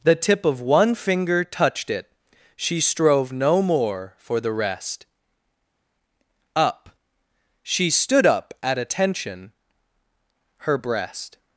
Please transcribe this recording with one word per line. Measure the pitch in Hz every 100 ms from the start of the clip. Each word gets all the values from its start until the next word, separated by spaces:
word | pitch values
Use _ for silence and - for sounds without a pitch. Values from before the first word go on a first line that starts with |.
The | 156
tip | 165 - 202
of | 170 127
one | 123 151 226
finger | 233 - 185 175 175
touched | 175 - 147 - -
it, | 101 - _ _ _ _
she | - - 170
strove | 147 - 160 139 127
no | 131 135 180
more | 190 156 113 95 95 _
for | - 117
the | 113
rest; | 110 104 92 - - - _ _ _ _ _ _ _ _ _ _ _ _ _ _ 156
Up, | 147 - - _ _ _ _ _ _ _
she | - - 175
stood | - - 277
up | 185 104 _ -
at | 127 131
attention, | 120 - 190 180 - 92 98 _ _ _ _ _ _ _ _ _ _ _
her | -
breast. | 139 120 110 92 - - _ _